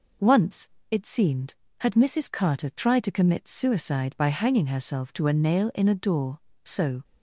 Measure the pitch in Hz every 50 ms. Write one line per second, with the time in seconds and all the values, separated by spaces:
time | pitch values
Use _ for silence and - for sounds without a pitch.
0 | _ _ _ _ 196 220 277 247 165 175 - - - _ - - _ _ 226 208
1 | - - - - 208 156 135 131 131 135 - _ _ _ _ _ - 240 - 226
2 | 254 277 - 320 285 - - - 196 165 143 - - 135 _ - - 240 247 254
3 | - 202 - - 180 180 170 - _ - - - - 262 233 165 - - 143 135
4 | 131 135 - - 147 147 147 - 208 254 269 233 151 131 135 131 - - 143 131
5 | 131 - _ - 151 147 147 151 156 156 165 185 208 226 - - 196 202 208 185
6 | - 208 175 147 135 131 139 - _ - - _ _ - - - 170 139 127 127
7 | - _ _ _